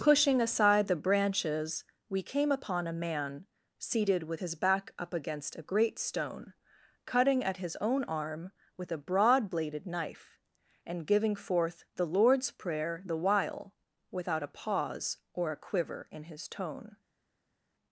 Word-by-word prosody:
Pushing 290 -3 +7
aside 210 -3 +5
the 180 - +3
branches, 170 -4 +1 0.3
we 195 -1 -1
came 285 +5 +1
upon 185 -11 -1
a 165 - -4
man, 155 -2 -4 0.3
seated 200 -6 +1
with 160 0 -6
his 175 -3 -3
back 190 +4 +1
up 175 0 -7
against 155 -2 -4
a - - -8
great 215 +7 +1
stone, - - -4 0.5
cutting 255 +1 +4
at 190 -1 -1
his 175 -3 -5
own 250 +5 +1
arm 160 +3 -5 0.2
with 180 -2 -6
a 150 -3 -5
broad 210 - +5
bladed 160 0 -3
knife, 175 -3 -6 0.5
and 170 -2 -5
giving 210 +2 +3
forth 175 -5 -1
the 180 - +1
Lord's 240 +10 +5
prayer 165 0 -4
the 165 -3 -2
while, 195 +2 0 0.3
without 175 -3 -2
a 145 - -8
pause - - -2 0.2
or 175 -3 -1
a 150 - -5
quiver 175 -4 -3
in 155 - -10
his 155 -1 -10
tone. - - -8
180 Hz, 150 wpm, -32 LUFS, 160-205 Hz, 0.5 s, Pushing